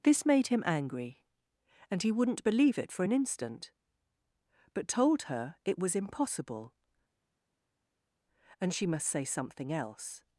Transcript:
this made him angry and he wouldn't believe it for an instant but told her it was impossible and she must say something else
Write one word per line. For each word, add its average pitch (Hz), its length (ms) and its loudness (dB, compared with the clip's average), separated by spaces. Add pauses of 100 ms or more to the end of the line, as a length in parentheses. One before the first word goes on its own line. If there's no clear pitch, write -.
this 294 220 6
made 277 220 6
him - 180 2
angry 131 600 -2 (640)
and 180 100 -2
he 220 100 2
wouldn't 233 340 0
believe 233 340 4
it - 140 -6
for 185 120 -2
an 185 100 2
instant 131 600 -4 (1000)
but - 120 -4
told 285 360 2
her 123 420 -6
it - 140 -2
was 180 180 -2
impossible 156 800 -6 (1900)
and 185 120 -2
she 202 120 -2
must 160 220 0
say 143 160 -2
something 131 480 -6
else 117 520 -8 (160)